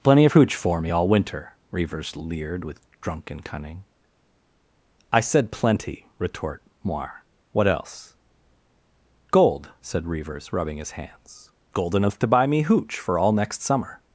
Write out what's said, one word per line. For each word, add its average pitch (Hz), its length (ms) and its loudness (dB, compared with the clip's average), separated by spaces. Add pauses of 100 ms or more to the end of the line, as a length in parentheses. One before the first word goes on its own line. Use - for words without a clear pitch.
"Plenty 139 220 6
of 147 80 4
hooch - 240 6
for 85 260 -2
me 82 120 -2
all 87 180 2
Winter," 98 480 0 (140)
Reivers 78 440 -6
leered 80 500 -8
with 76 160 -12 (200)
drunken 82 400 -10
cunning. 80 440 -14 (1300)
"I 113 100 4
said 135 300 0
plenty," - 560 -2 (120)
retort 78 440 -6 (200)
Moir. 76 420 -8 (280)
"What 101 140 2
else?" - 480 -4 (1160)
"Gold," 120 480 4
said 82 260 -6
Reivers, 78 460 -8
rubbing 78 260 -4
his 76 140 -12
hands. - 600 -18 (200)
"Gold 90 240 -2
enough 101 240 2
to 120 80 0
buy 123 180 4
me 151 180 0
hooch 180 360 0
for 90 180 -2
all 98 140 4
next 104 300 -2
Summer." 127 400 -4 (120)